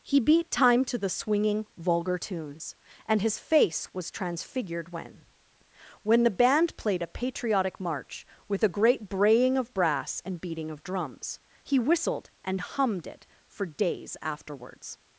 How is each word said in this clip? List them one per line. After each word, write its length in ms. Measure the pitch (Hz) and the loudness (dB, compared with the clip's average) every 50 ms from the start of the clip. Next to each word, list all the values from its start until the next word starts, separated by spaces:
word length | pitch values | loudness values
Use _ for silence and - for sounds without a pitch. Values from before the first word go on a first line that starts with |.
| _ | _
He 160 | - 277 277 | 2 2 2
beat 300 | 220 277 311 339 330 _ | 4 4 4 4 2 _
time 340 | - - 262 247 240 247 262 | 0 2 4 4 4 4 2
to 120 | - - | 0 -2
the 120 | 208 190 190 | -4 -4 -4
swinging, 580 | - - - 214 214 208 208 214 208 214 214 _ _ | -4 -4 -2 0 0 2 2 2 0 -2 -4 _ _
vulgar 400 | - 165 180 170 170 165 185 180 | -4 0 0 0 2 0 -2 -4
tunes, 600 | 175 - - 185 165 156 147 143 160 - - - _ _ - - - - | -4 -4 -6 -6 -6 -6 -8 -10 -12 -14 -16 -16 _ _ -20 -20 -18 -2
and 140 | - 220 214 | 0 0 2
his 160 | 185 226 - | 2 0 -2
face 520 | - - - 320 302 240 175 - - - - - | -4 -2 2 4 4 4 4 0 -6 -10 -8 -8
was 180 | 190 175 - | -8 -8 -8
transfigured 800 | - - 196 180 175 160 - - - 262 214 170 165 170 160 170 170 | -8 -6 -6 -6 -6 -6 -10 -6 -6 -6 -6 -4 -6 -6 -6 -8 -10
when 320 | 165 131 120 - 156 - _ _ _ _ _ _ _ _ _ _ - - - - - _ | -10 -10 -10 -16 -20 -20 _ _ _ _ _ _ _ _ _ _ -20 -20 -20 -20 -8 _
when 200 | 208 226 240 233 | 4 4 4 4
the 80 | 233 | 2
band 460 | 190 180 247 247 277 311 339 330 - | 4 4 4 4 6 4 2 2 0
played 260 | - - 220 190 175 170 | -2 -2 0 0 0 -2
a 40 | |
patriotic 760 | - _ - 240 262 - - - 226 214 196 185 190 - - | -6 _ -6 -6 -4 -4 -4 -2 0 2 2 2 0 -4 -4
march 440 | 190 175 151 135 - - - - - _ - - _ | -4 -4 -4 -4 -6 -10 -16 -16 -16 _ -20 -20 _
with 160 | _ 202 185 226 | _ 0 2 2
a 60 | 202 | 0
great 400 | 160 208 214 233 269 - 214 - | 2 4 4 4 4 2 -2 -6
braying 480 | 202 190 202 214 220 233 254 254 262 | 0 2 4 6 6 6 4 4 2
of 160 | 269 247 - _ | 0 -2 -2 _
brass 500 | 196 180 160 147 135 135 - - - _ | 0 2 2 2 0 -4 -6 -10 -8 _
and 160 | 185 185 165 | -8 -8 -6
beating 300 | - 175 160 160 156 156 | -6 -6 -6 -6 -6 -8
of 140 | 156 147 _ | -8 -10 _
drums. 560 | 185 185 190 160 135 110 - - - - - _ _ _ _ | -6 -4 -4 -4 -6 -8 -10 -12 -12 -12 -14 _ _ _ _
He 160 | _ - 277 262 | _ 0 0 2
whistled 520 | 220 262 339 - - 196 156 131 - - _ _ | 4 2 0 0 0 -2 -4 -4 -8 -12 _ _
and 160 | - 185 190 185 | -6 -6 -4 -4
hummed 480 | - - - - 269 240 208 180 151 | -6 -6 -2 -2 0 0 0 -4 -6
it 200 | - - - - _ _ _ _ | -10 -14 -14 -20 _ _ _ _
for 180 | _ _ - 196 | _ _ -8 -8
days 520 | 170 147 - 208 175 147 120 127 147 - - | -8 -2 -2 -2 -2 -2 -4 -8 -14 -14 -10
afterwards. 760 | - 156 151 - - - 147 127 120 - - _ - - - _ _ _ _ | -8 -8 -8 -8 -10 -14 -12 -12 -12 -16 -16 _ -18 -18 -18 _ _ _ _